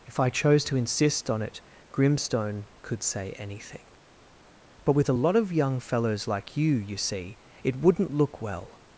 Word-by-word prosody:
If -, -, -9 dB
I 130 Hz, -2 st, +4 dB
chose 150 Hz, +2 st, +4 dB
to 140 Hz, -, -2 dB
insist 145 Hz, +4 st, +1 dB
on 110 Hz, 0 st, 0 dB
it 105 Hz, -, -8 dB, 0.3 s
Grimstone 120 Hz, -7 st, 0 dB
could -, -, -7 dB
say 95 Hz, -1 st, -2 dB
anything; 100 Hz, +1 st, -13 dB, 1.0 s
but 145 Hz, -, +3 dB
with 145 Hz, 0 st, +3 dB
a -, -, +4 dB
lot 145 Hz, -, +2 dB
of 225 Hz, -5 st, +3 dB
young 135 Hz, -5 st, +1 dB
fellows 115 Hz, -4 st, -2 dB
like 100 Hz, -2 st, -4 dB
you, 150 Hz, 0 st, +2 dB
you 100 Hz, -4 st, -5 dB
see, 100 Hz, +1 st, -4 dB, 0.3 s
it 130 Hz, -1 st, 0 dB
wouldn't 185 Hz, +7 st, +3 dB
look 145 Hz, -3 st, 0 dB
well!" 105 Hz, -3 st, -9 dB
130 Hz, 175 wpm, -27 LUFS, 105-145 Hz, 1.0 s, I